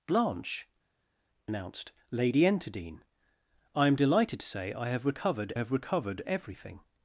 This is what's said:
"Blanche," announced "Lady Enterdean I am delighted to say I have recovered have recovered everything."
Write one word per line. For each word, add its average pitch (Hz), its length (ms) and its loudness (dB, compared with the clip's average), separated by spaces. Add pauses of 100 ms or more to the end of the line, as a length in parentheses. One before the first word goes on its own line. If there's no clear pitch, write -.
"Blanche," 165 600 0 (760)
announced 98 480 -8 (180)
"Lady 123 340 4
Enterdean 101 560 -2 (760)
I 143 100 6
am 139 80 6
delighted 143 460 2
to - 60 -6
say 98 260 -6
I 120 160 -4
have 123 160 -4
recovered 135 500 -2
have 117 160 -2
recovered 131 540 -2
everything." 104 540 -8 (240)